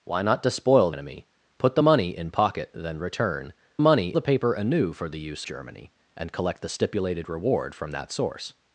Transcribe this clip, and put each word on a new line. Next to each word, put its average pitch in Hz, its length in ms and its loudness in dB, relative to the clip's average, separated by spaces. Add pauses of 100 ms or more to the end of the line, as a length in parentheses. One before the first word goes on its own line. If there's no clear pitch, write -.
Why 90 180 -2
not 107 200 2
despoil 123 500 4
enemy, 71 360 -10 (320)
put 127 160 2
the 156 80 6
money 139 360 4
in 82 140 -6
pocket, 104 420 0
then 80 260 -8
return, 82 540 -4 (260)
money 147 360 4
the 165 80 2
paper 127 320 2
anew 104 400 0
for 85 160 -8
the 78 100 -8
use 76 260 -10
Germany, 62 500 -14 (240)
and 85 160 -8
collect 90 300 -2
the - 60 -8
stipulated 92 600 -2
reward 82 460 -2
from 76 180 -8
that 69 180 -8
source? - 440 -6 (200)